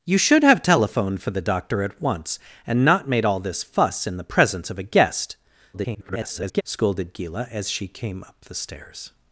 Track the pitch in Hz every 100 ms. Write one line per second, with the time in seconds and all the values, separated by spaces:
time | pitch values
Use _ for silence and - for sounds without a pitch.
0 | - 190 - 302 285 226 - 160 104 -
1 | 98 98 - 95 87 92 - 104 98 -
2 | 147 87 78 - - - - 120 139 185
3 | 139 123 107 98 95 85 - - 147 -
4 | - 90 - - 139 90 - 95 101 -
5 | 95 - - - _ _ _ 95 104 101
6 | - 101 107 - 101 - - - 104 95
7 | 90 - 87 90 120 113 98 - 95 -
8 | 110 92 - _ - - - 73 - -
9 | - _ _